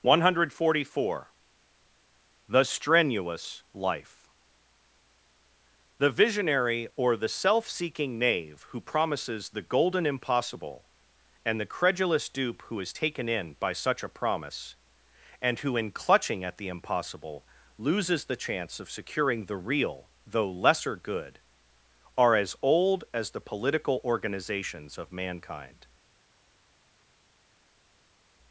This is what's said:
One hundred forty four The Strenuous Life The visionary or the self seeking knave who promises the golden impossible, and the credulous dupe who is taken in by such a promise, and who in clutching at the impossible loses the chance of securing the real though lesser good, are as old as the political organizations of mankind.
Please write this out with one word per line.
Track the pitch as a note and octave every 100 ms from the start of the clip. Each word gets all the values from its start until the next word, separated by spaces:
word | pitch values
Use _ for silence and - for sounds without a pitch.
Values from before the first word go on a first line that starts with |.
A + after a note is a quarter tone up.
One | A#2+ D#3+
hundred | F3 E3+ D#3+
forty | - D#3+ D3+ C#3 D3+
four | G#2+ D#2 - _ _ _ _ _ _ _ _ _ _ _ -
The | B2
Strenuous | B2+ - C#3+ E3 D#3 G#2+ F2 E2 - - _
Life | G2 F#2+ D#2 - - - _ _ _ _ _ _ _ _ _ _ _ _ _ _ _ _ _
The | C#3+
visionary | A#2+ A3+ G#3 F3 C#3 A#2+ A#2 A2+
or | - B2
the | A2+ A2+
self | - F#3+ A3+ -
seeking | - E3+ - C#3 A#2
knave | B2 F#2+ D#2 D2+ -
who | A#2+
promises | - D#3 D#3+ D3 - A2 -
the | G#2+
golden | E2+ B2+ F3 F3+ D#3
impossible, | C3+ - B2 - F#2+ D#2 B1+ _ _ _ _ _ _
and | A2+ A2
the | G#2
credulous | - F3+ F#3 F#3 D#3 -
dupe | C3+ B2+ -
who | - A2
is | F#2+
taken | - D#3 C#3+ A#2
in | A2+ E2+ D2
by | F#2+
such | F2+ C3 B2
a | G2+
promise, | - A#2 F#2 D2 - - - _ _ _ _ - -
and | B2 A#2+
who | C#3+
in | A#2+ A2
clutching | - - G#3 - G#2
at | F#2 -
the | F#2+
impossible | F2 - F#2 - D#2 D#2 D2 _ - - -
loses | A#2+ G3 F3 D#3+ -
the | B2
chance | - G2 F2 -
of | F#2+
securing | - - - C#3+ A#2 G2
the | G2+
real | F#2 C#3+ G2 C2+ - _
though | - A2+ G2+
lesser | F2+ A#2+ D#3+ C#3
good, | G2+ - F#2+ C#2 - _ _ _ _ _ _ _ -
are | B2 A2
as | G2 -
old | C3+ D#3+ F#3+ F#3+ -
as | A#2+ G#2+
the | G#2
political | - G#2 B2 D3+ D3+ B2+
organizations | B2+ A2+ G#2+ G2 F2+ G2+ F#2+ E2 D2 -
of | E2
mankind. | F#2 F#2 F2 - D#2 C2 C2 - _ _ _ _ _ _ _ _ _ _ _ _ _ _ _ _ _ _ _ _ _ _ _ _ _ _